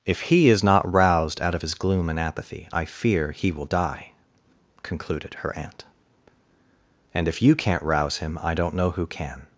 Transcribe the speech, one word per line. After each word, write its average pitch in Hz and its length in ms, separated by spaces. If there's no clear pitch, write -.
"If 98 180
he 165 260
is 101 140
not 98 280
roused 87 500
out 87 120
of 82 100
his 80 140
gloom 92 340
and 80 100
apathy, 80 520
I 85 140
fear 82 460
he 92 200
will 73 140
die," 82 480
concluded - 600
her - 160
aunt; - 260
"and 85 140
if 82 160
you 151 140
can't 87 260
rouse 76 360
him, 80 220
I 82 140
don't 85 200
know 90 160
who 85 160
can." 67 400